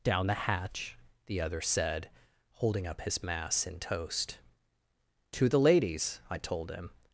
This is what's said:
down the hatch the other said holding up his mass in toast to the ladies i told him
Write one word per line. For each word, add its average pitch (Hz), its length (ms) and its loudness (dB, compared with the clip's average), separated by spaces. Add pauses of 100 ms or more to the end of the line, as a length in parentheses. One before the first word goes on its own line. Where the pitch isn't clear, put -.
down 95 240 4
the 101 60 2
hatch - 640 -2 (300)
the 98 140 -2
other 80 200 -2
said 80 480 0 (440)
holding 104 340 0
up 82 140 -6
his - 220 -4
mass 82 440 -2
in 85 120 -10
toast - 600 -4 (960)
to 127 160 4
the 139 120 6
ladies 135 600 4 (100)
i - 80 -4
told 85 320 -4
him 90 200 -8 (240)